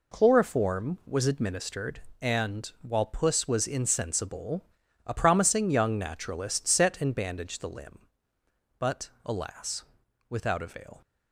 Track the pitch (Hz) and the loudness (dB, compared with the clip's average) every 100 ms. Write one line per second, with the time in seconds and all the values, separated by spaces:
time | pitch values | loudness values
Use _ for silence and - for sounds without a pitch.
0 | _ - 220 254 - 131 98 92 117 180 | _ 4 6 8 4 2 2 0 -4 -8
1 | - 135 131 139 107 92 - 101 107 - | -2 0 0 0 -2 -2 -8 -8 -8 -10
2 | - - 127 117 107 104 - - 123 113 | -16 -6 -2 0 0 -4 -10 -14 -2 0
3 | 107 - 160 156 - 117 - 135 123 - | 0 0 2 2 0 -2 0 -2 0 -2
4 | 87 - 95 90 92 175 _ _ _ _ | -2 -4 -4 -8 -6 -6 _ _ _ _
5 | - - 170 180 190 214 208 131 110 107 | -10 2 4 6 4 2 2 4 4 0
6 | 85 85 - 85 98 - - - 185 - | -4 -6 -8 -6 -4 -4 0 4 4 4
7 | 139 123 95 90 85 - 90 82 71 - | -2 0 -4 -4 -8 -8 -10 -10 -16 -20
8 | _ _ _ _ _ _ _ _ 123 - | _ _ _ _ _ _ _ _ -4 -4
9 | - _ - 104 - - - - - _ | -12 _ -6 -4 -4 -8 -8 -8 -12 _
10 | _ _ _ 117 117 87 - - - - | _ _ _ -4 -2 -2 -4 -12 -16 -20
11 | _ _ _ | _ _ _